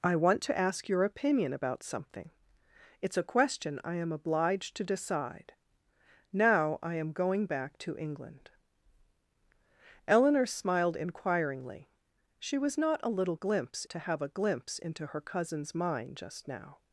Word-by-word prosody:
"I 175 0 +4
want 175 +5 +5
to 285 - 0
ask 185 +1 0
your 190 -1 +4
opinion 280 +8 +2
about - - -4
something. - - -9 0.7
It's 190 0 -3
a 180 - 0
question 245 - +2
I 170 +1 -5
am 170 -1 -2
obliged 165 +4 0
to - - -3
decide 195 -1 -4 0.8
now 200 -7 +5
I 165 0 -4
am 160 -1 -3
going 185 +5 +1
back 145 -3 -5
to 165 - -7
England." 150 -2 -10 1.6
Eleanor 260 +5 +7
smiled 180 -6 +1
inquiringly. 160 -6 -3 0.5
She 285 - -2
was 285 +1 0
not 315 0 +2
a 235 - 0
little 185 -6 0
glimpse 195 +3 -2
to 170 - -8
have 160 -3 -3
a 140 - -3
glimpse 195 +5 -2
into 160 -2 -8
her 150 +1 -7
cousin's 160 -2 -5
mind 170 -1 -3
just - - -12
now. - - -11
175 Hz, 150 wpm, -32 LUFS, 160-200 Hz, 1.6 s, Eleanor